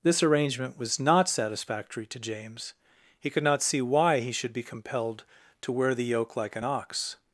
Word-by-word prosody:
This 170 +1 +5
arrangement 145 -5 +2
was 115 -2 0
not 170 +7 +6
satisfactory 110 - -3
to 130 - -10
James. 110 0 -9 0.5
He 145 - -3
could 150 +2 -1
not 145 -1 +4
see 145 - +3
why 145 +4 +4
he 125 +1 -4
should 120 +1 -3
be 120 - -5
compelled 115 -1 -6 0.4
to - - -4
wear 130 +1 +2
the 125 -1 -2
yoke 115 -1 -1
like - - -4
an - - -5
ox. - - -3
125 Hz, 190 wpm, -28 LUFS, 115-145 Hz, 0.5 s, not